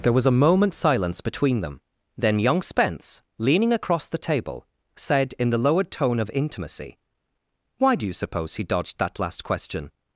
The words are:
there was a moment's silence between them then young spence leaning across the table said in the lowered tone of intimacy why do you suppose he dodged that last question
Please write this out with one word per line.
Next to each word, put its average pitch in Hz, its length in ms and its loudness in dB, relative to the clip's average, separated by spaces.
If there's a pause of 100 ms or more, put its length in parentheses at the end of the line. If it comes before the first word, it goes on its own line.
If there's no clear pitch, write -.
there 120 100 4
was 123 120 4
a 135 60 6
moment's 170 460 4
silence 101 440 2
between 127 380 0
them 73 200 -8 (380)
then 107 220 2
young 135 240 2
spence - 580 -2 (160)
leaning 175 340 2
across 180 380 -2
the - 80 -4
table 107 480 -4 (300)
said 135 420 0
in 120 140 2
the 117 80 2
lowered 156 320 0
tone 120 280 0
of 104 120 -2
intimacy 92 680 -4 (800)
why 262 180 2
do 123 120 -2
you 90 60 -2
suppose 82 420 -2
he 107 80 -6
dodged 87 340 -4
that - 220 -4
last 90 240 -4
question 85 480 -4 (240)